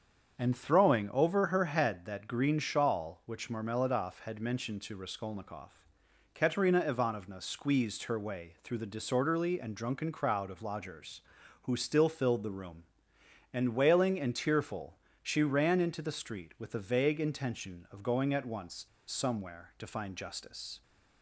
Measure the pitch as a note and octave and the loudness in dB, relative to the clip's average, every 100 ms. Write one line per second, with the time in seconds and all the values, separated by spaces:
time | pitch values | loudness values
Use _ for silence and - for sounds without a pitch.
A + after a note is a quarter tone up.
0 | _ _ _ - B2 B2 - E3 G3 A#2 | _ _ _ -2 0 0 6 8 8 6
1 | G2+ C3 D#3+ G3 G3 F#3 E3+ D#3 B2+ F2+ | 4 2 4 4 2 2 2 2 0 0
2 | F2+ G2+ - A#2+ C#3 D3+ - D3 C#3+ F#2+ | -6 -8 -4 0 2 2 0 2 2 2
3 | D#2+ E2+ - A2+ - A2+ A2+ A#2+ B2+ A#2+ | -4 -10 -10 -10 -6 -4 -2 0 2 0
4 | F#2 - - G#2+ A2+ B2 - G2+ - G2+ | -2 -8 -10 -6 -4 -4 -4 -8 -8 -10
5 | F#2+ - A2 G#2 F2 D#2 - _ _ _ | -10 -8 -8 -8 -10 -14 -14 _ _ _
6 | _ _ _ - E3 G3+ F#3 F3+ D#3 A#2+ | _ _ _ 0 0 4 4 4 2 2
7 | A#2 G#2+ F2+ F#2 - - C#3+ C#3 A2+ - | 0 0 -8 -12 -10 -6 2 2 2 -4
8 | - A2+ G#2 F#2 E2+ - - A#2 G#2 A2 | -4 -4 -4 -6 -10 -18 -8 -6 -4 -8
9 | - B2+ C#3+ E3 E3+ F3+ A#2 G2+ A#2 C3 | 0 2 2 0 0 -2 -4 -6 -4 -2
10 | D#3+ - C3+ G#2 F#2+ F2+ G#2+ G#2 F#2+ D#2 | -4 -2 0 0 -2 -6 -6 -6 -8 -14
11 | - - _ - - - - A#2+ - D3+ | -16 -18 _ -20 -20 -10 -4 -2 2 4
12 | D#3+ D#3+ B2+ A#2+ G#2+ F#2+ F#2 E2+ E2 _ | 4 4 2 2 0 -6 -10 -14 -20 _
13 | _ _ - - _ B2 B2 A2+ C#3+ F3 | _ _ -20 -20 _ -2 0 4 6 6
14 | F#3+ F#3+ C3 A#2+ - D3+ C#3 F#2 C#2 - | 4 0 -2 -2 2 2 0 -8 -10 -18
15 | _ _ - D#3 D3+ C#3 D#3 F3+ E3+ D#3 | _ _ -2 2 4 4 4 4 2 -2
16 | D#3 - - G#2 D#2+ - A2+ A#2 F#2+ B2 | -6 -6 -8 -10 -10 -12 -6 -6 0 4
17 | C#3+ D3+ D3+ - C3+ - G2 F2 F2 G2 | 4 2 -2 -2 -4 -4 -10 -12 -14 -6
18 | G#2 B2 C#3 C#3 A#2+ A2 F2 - - _ | 0 2 2 0 -2 -8 -8 -14 -16 _
19 | - - C3 A2+ F#2 E2+ F2 _ G#2+ - | -10 -4 -2 -2 -6 -12 -18 _ -8 -6
20 | G2+ F2+ F#2 - - - - - _ _ | -6 -8 -10 -10 -14 -14 -14 -14 _ _
21 | _ _ | _ _